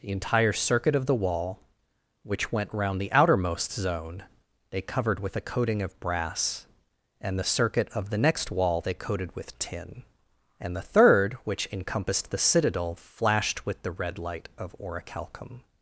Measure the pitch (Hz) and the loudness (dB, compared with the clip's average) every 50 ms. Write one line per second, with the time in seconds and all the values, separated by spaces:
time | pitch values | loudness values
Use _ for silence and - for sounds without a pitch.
0 | - 107 98 95 - - - 113 113 107 98 - - - 123 120 - 160 139 139 | -6 -4 -6 -4 -2 2 2 4 4 4 2 0 2 2 2 4 4 2 2 2
1 | 131 135 135 117 95 90 85 85 85 92 98 - _ _ _ _ _ _ _ _ | 2 2 0 2 2 0 0 -2 -4 -4 -6 -10 _ _ _ _ _ _ _ _
2 | _ _ _ _ _ 107 101 - - - - 107 104 - - 104 101 98 95 95 | _ _ _ _ _ -6 -4 -4 -2 -2 -2 -2 -2 -2 -2 -2 0 0 0 -2
3 | 98 95 - 135 156 170 143 98 87 87 85 - - - - 110 95 92 85 82 | -2 4 6 6 6 6 6 4 2 0 0 -2 -4 -4 -4 -2 -2 -2 -2 -2
4 | 80 82 87 92 - - _ _ _ _ _ _ _ _ - 98 - - - 135 | -6 -8 -12 -12 -14 -18 _ _ _ _ _ _ _ _ -6 -6 -6 -2 -4 -2
5 | 110 113 101 87 98 95 - 107 - - - 127 120 113 107 104 98 87 _ _ | 0 0 0 0 -2 -4 -4 -6 -6 -2 -2 0 0 0 0 0 -2 -4 _ _
6 | - 90 87 87 82 80 92 - - - - - - _ _ _ _ _ _ _ | -4 -2 -2 0 -2 -4 -2 -2 -4 -4 -4 -8 -14 _ _ _ _ _ _ _
7 | _ _ _ _ - 98 95 95 92 - - - 120 110 - 117 113 - - 113 | _ _ _ _ -6 -2 -2 -2 0 0 2 2 2 2 2 0 -2 0 -4 -6
8 | 101 104 107 104 123 156 165 - - - 101 90 92 90 85 85 - 95 90 - | -4 -2 0 2 2 2 2 0 -6 -4 0 2 2 2 2 0 -2 -4 -4 -4
9 | - - 107 92 92 82 - 90 - - - _ - - 90 85 87 - - 123 | -4 -4 -2 -2 -4 -6 -8 -10 -12 -12 -10 _ -8 -8 -8 -10 -10 -12 -14 -16
10 | - _ _ _ _ _ _ _ _ _ _ _ - 90 90 87 - - - 202 | -18 _ _ _ _ _ _ _ _ _ _ _ -6 -4 -4 -4 -6 2 6 8
11 | 240 226 131 101 98 101 123 - _ 110 98 - - - - 95 90 - - 110 | 8 10 8 6 4 2 -2 -6 _ -6 -4 -4 -4 -6 -6 -8 -6 -4 -4 -2
12 | 95 - 98 - - - - - - - - 170 151 120 87 90 87 85 82 - | -2 0 -2 -2 -2 -4 -4 0 0 4 4 4 4 4 0 0 -4 -4 -6 -8
13 | - - - - 113 107 107 107 104 - - - - 104 95 - - 90 85 90 | -14 -20 -6 0 2 4 4 4 2 0 -4 -4 -4 -6 -6 -4 -6 -8 -4 -4
14 | 90 87 95 - 85 85 85 82 - - - - 104 87 - - - 90 85 87 | -6 -4 -4 -6 -6 -6 -6 -8 -10 -14 -12 -12 -12 -12 -10 -10 -10 -8 -8 -8
15 | - - - - 82 - - - - - 120 123 - _ _ _ | -10 -8 -8 -8 -8 -10 -12 -14 -14 -14 -14 -16 -18 _ _ _